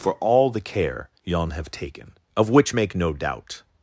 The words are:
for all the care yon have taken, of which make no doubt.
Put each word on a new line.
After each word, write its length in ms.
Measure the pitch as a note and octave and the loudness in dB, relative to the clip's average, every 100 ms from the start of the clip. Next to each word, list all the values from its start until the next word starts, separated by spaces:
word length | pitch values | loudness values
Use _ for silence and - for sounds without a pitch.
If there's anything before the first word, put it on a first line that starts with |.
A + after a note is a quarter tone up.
for 160 | F#2+ - | -2 0
all 300 | G#2+ B2+ C3+ | 4 6 6
the 120 | A2+ | 0
care 480 | - G#2 D#2 B1+ - _ | -2 0 0 -2 -12 _
yon 280 | - F2 D#2+ | -2 0 0
have 180 | D2+ D2+ | -4 -8
taken, 440 | - C#2 - - - _ | -8 -10 -10 -20 -20 _
of 140 | - A2 | 0 2
which 240 | C3+ C#3+ | 2 0
make 240 | A#2+ G#2 | -2 -2
no 180 | F#2 E2+ | 0 -2
doubt. 500 | D2 D2 A#1+ - - _ _ | -2 -6 -6 -10 -18 _ _